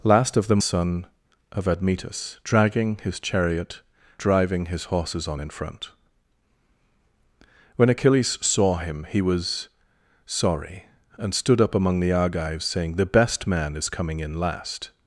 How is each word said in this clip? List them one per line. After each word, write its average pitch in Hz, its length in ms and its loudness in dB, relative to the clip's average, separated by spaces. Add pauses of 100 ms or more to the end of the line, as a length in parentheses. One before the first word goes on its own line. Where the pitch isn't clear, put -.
Last 110 320 4
of 104 120 4
them 104 160 4
son 87 460 0 (460)
of 98 160 -2
Admetus, 92 760 -2
dragging 110 540 2
his - 220 -6
chariot 87 640 -2 (380)
driving 92 480 2
his 85 180 -6
horses 82 440 -4
on 73 120 -6
in 73 120 -8
front. - 400 -10 (1800)
When 123 140 6
Achilles 131 520 4
saw 95 360 2
him 80 280 -8
he 104 160 0
was 90 480 0 (560)
sorry, 85 600 -4 (320)
and 101 180 -4
stood 120 260 2
up 107 140 2
among 92 240 2
the 90 120 2
Argives 85 540 -2
saying, 82 300 -4
"The 95 100 2
best 113 400 -2
man 78 320 -2
is 76 120 -8
coming 80 300 -6
in 78 200 -8
last. - 520 -8 (160)